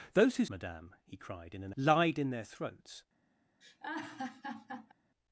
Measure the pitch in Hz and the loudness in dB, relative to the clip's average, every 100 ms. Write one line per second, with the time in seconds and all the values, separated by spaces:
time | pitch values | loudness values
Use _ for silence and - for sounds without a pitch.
0 | - 175 247 254 220 95 90 82 85 - | 4 6 6 4 -2 -2 -8 -10 -14 -20
1 | _ 98 - 92 85 95 95 117 135 156 | _ -16 -10 -10 -10 -10 -8 0 4 6
2 | 170 151 139 123 104 - 123 - - - | 6 2 -2 -2 -8 -8 -8 -8 -20 -20
3 | _ _ _ _ _ _ - _ - 320 | _ _ _ _ _ _ -20 _ -8 -8
4 | - - 262 - 269 - - 247 - _ | -8 -8 -10 -8 -12 -12 -12 -14 -14 _
5 | _ _ _ | _ _ _